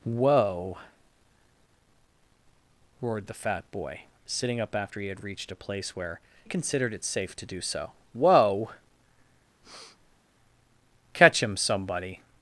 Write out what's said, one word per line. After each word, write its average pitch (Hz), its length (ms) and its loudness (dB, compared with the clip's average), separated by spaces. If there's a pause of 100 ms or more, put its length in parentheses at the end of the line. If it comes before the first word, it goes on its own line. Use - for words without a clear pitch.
"Whoa!" 117 760 2 (2250)
roared 110 260 -4
the 113 60 -12
fat 98 380 -4
boy, 78 280 -8 (260)
sitting 120 340 -2
up 107 140 -4
after 104 260 -4
he 101 80 -6
had 98 160 -8
reached 98 280 -10
a 92 40 -10
place - 400 -8
where 85 260 -8 (240)
considered 131 480 -2
it - 120 -10
safe 95 320 -4
to - 80 -12
do 92 160 -8
so. - 320 -6 (200)
"Whoa! 117 580 6 (2500)
Catch - 300 6
him, 104 140 -2
somebody." 92 640 -2 (200)